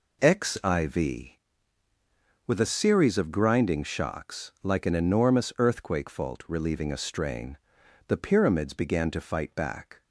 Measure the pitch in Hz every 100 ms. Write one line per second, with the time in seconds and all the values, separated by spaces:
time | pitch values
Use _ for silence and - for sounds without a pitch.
0 | _ _ 143 196 - - 95 90 78 87
1 | 73 60 64 _ _ _ _ _ _ _
2 | _ _ _ _ - 101 110 - 214 208
3 | 139 92 80 98 110 120 107 76 73 -
4 | 67 - - - - _ 95 95 92 85
5 | 87 104 123 127 - - 120 117 - 78
6 | - - 69 64 - 80 80 76 76 71
7 | - - 76 60 62 69 _ _ _ _
8 | - - - 202 180 82 71 - 76 87
9 | 82 82 - 80 78 - 73 53 - -
10 | _